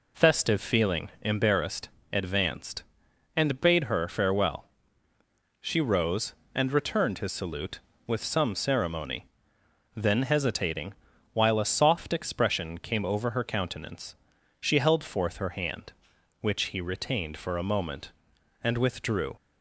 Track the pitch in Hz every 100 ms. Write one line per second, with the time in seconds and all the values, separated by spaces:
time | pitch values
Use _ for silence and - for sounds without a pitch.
0 | _ - 160 - - 104 - 120 104 85
1 | 85 - 107 107 107 95 76 - - -
2 | _ 101 92 98 87 58 - - - _
3 | _ _ _ - 156 131 170 175 123 92
4 | 87 - 95 98 92 69 - _ _ _
5 | _ _ _ _ _ _ - 165 139 95
6 | 82 98 - - _ - 131 143 - 220
7 | 151 95 98 - 90 73 87 - _ _
8 | - 113 - 160 139 98 - 135 87 82
9 | 67 57 - _ _ _ _ _ _ -
10 | 104 107 131 151 135 - 87 76 80 -
11 | _ _ _ 113 110 110 104 - 147 170
12 | - 170 - - 113 - 82 85 - 110
13 | 98 104 120 113 117 107 90 78 76 85
14 | - - _ _ _ _ - 151 139 160
15 | - 101 85 - 95 - 85 - - _
16 | _ _ _ _ 107 101 - - 87 92
17 | - 123 78 78 - 87 95 104 85 71
18 | - _ _ _ _ _ 117 120 123 -
19 | - 101 71 - _ _